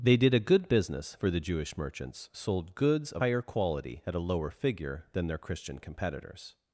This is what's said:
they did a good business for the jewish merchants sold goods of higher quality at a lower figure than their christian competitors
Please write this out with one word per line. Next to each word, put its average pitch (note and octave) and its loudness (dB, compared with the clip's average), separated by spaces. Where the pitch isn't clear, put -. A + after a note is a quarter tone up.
they B2 8
did B2+ 6
a B2 6
good F#3 4
business E2+ 2
for - 0
the E2+ 2
jewish D#2+ -2
merchants C2+ -8
sold F2+ -4
goods D3 0
of - -4
higher B2 0
quality D2+ -2
at F2+ -4
a F2 0
lower E2+ -2
figure D#2+ -4
than F2 0
their D#2+ -2
christian D2+ -10
competitors - -8